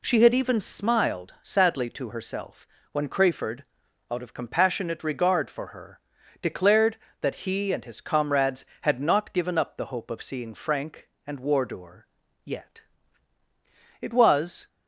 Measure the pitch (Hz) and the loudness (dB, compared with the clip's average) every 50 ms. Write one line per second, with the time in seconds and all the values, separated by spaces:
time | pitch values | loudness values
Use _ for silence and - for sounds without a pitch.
0 | - - 254 220 226 240 - 254 254 - 240 220 - - - - - 220 240 226 | 0 2 4 8 8 8 6 6 2 2 0 2 4 2 2 2 2 2 2 2
1 | 170 120 101 90 90 - - _ _ - - 196 190 175 - 139 123 117 _ - | 2 0 -2 -4 -8 -14 -20 _ _ 0 2 4 4 4 2 0 -6 -6 _ -8
2 | 131 107 117 117 - - - 110 - - - - - _ _ _ _ _ _ 143 | -8 -6 -6 -6 -6 -4 -6 -6 -8 -10 -16 -20 -20 _ _ _ _ _ _ -4
3 | 147 135 - - 190 185 160 - 120 110 120 127 - _ _ _ _ _ _ _ | -4 -4 2 2 2 2 2 0 -6 -6 -6 -8 -14 _ _ _ _ _ _ _
4 | _ _ 120 123 123 - _ - 123 113 - 170 185 185 - - 185 170 165 - | _ _ -8 -8 -8 -10 _ -10 -10 -4 2 2 2 2 2 -2 -4 -4 -4 -4
5 | - 156 147 127 175 180 190 165 131 - - - 101 - - 98 87 90 98 _ | -4 -6 -2 0 2 2 2 0 -2 -4 -8 -10 -10 -10 -12 -16 -16 -16 -20 _
6 | _ _ _ _ _ - _ _ - 170 - - 185 196 214 220 220 226 - _ | _ _ _ _ _ -20 _ _ -6 -6 -4 2 2 4 4 4 4 2 0 _
7 | _ _ _ _ - 143 - - - 190 190 196 202 196 175 123 - 123 110 - | _ _ _ _ -4 -4 -4 -2 -6 -4 -4 -2 -2 -2 -4 -4 -6 -10 -12 -12
8 | _ - 165 151 151 147 143 139 135 135 131 - - _ - _ - 156 135 123 | _ 0 0 0 2 2 2 2 2 2 0 -4 -10 _ -18 _ 0 0 0 0
9 | 139 156 190 208 208 - - 180 165 180 175 165 143 - _ - 117 - 135 120 | 0 2 2 0 0 -2 -4 -4 -2 0 0 -2 -2 -2 _ -8 -8 -6 -6 -8
10 | - - 117 110 - - 139 127 120 113 104 - - - 151 139 143 156 - - | -6 -6 -8 -6 -6 -6 -6 -6 -8 -8 -10 -8 -2 -2 -2 -2 -2 -6 -12 -18
11 | - _ _ _ _ - 147 131 127 143 147 139 127 107 117 92 90 85 87 104 | -20 _ _ _ _ -10 -10 -6 -2 0 2 2 0 -2 -6 -12 -12 -18 -20 -20
12 | _ _ _ _ _ _ _ _ _ 143 131 92 - _ _ - _ _ _ _ | _ _ _ _ _ _ _ _ _ -10 -10 -10 -10 _ _ -20 _ _ _ _
13 | _ _ _ _ _ _ _ _ _ _ _ _ _ _ _ _ _ _ _ _ | _ _ _ _ _ _ _ _ _ _ _ _ _ _ _ _ _ _ _ _
14 | - 233 226 247 233 190 147 143 165 175 - - - _ _ _ _ | -10 -2 4 6 6 6 6 2 0 -2 -4 -6 -6 _ _ _ _